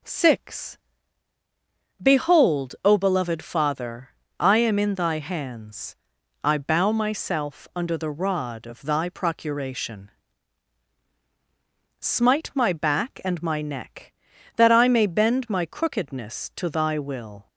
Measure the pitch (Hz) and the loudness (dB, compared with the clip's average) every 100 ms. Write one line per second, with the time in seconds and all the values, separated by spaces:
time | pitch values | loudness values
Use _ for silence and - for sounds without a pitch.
0 | - - 339 - - - - - _ _ | -12 2 4 4 -2 -14 -14 -18 _ _
1 | _ _ _ _ _ _ _ _ _ _ | _ _ _ _ _ _ _ _ _ _
2 | 185 269 - 349 220 143 131 - 202 208 | 4 4 6 6 6 2 -4 0 4 4
3 | 196 185 175 165 - 170 147 135 120 117 | 4 2 0 -4 -2 0 0 0 -6 -8
4 | 131 _ _ _ 175 220 233 202 208 190 | -14 _ _ _ 2 4 2 0 0 0
5 | 170 156 147 175 135 117 107 - - - | -2 -2 -4 -6 -6 -8 -12 -12 -14 -16
6 | _ _ _ _ 143 151 143 160 196 220 | _ _ _ _ -2 -2 0 0 2 0
7 | 214 214 - 165 147 - - 175 170 165 | -2 -6 -4 -4 -4 -8 -12 -6 -4 -2
8 | 156 147 196 180 123 113 117 117 135 151 | -4 -2 -2 -2 -4 -8 -12 -10 -2 -2
9 | 175 - 175 160 151 147 135 127 - 104 | -2 -2 -4 -2 -6 -4 -6 -6 -8 -10
10 | 98 _ _ _ _ _ _ _ _ _ | -16 _ _ _ _ _ _ _ _ _
11 | _ _ _ _ _ _ _ _ _ _ | _ _ _ _ _ _ _ _ _ _
12 | - - 240 294 - 277 226 165 156 147 | -8 2 2 2 -2 -2 0 0 0 0
13 | 233 - 185 175 165 151 151 139 - - | -4 -6 -4 -4 -2 -4 -4 -8 -10 -18
14 | - _ _ _ - - 226 233 254 240 | -20 _ _ _ -12 4 6 6 6 4
15 | 208 170 220 254 247 190 170 - 330 - | 2 2 2 0 -2 -4 -4 -4 -2 -2
16 | 156 131 110 - - - 175 156 156 156 | -6 -8 -8 -12 -12 -6 -4 0 0 -2
17 | 139 131 113 104 _ | -4 -6 -8 -14 _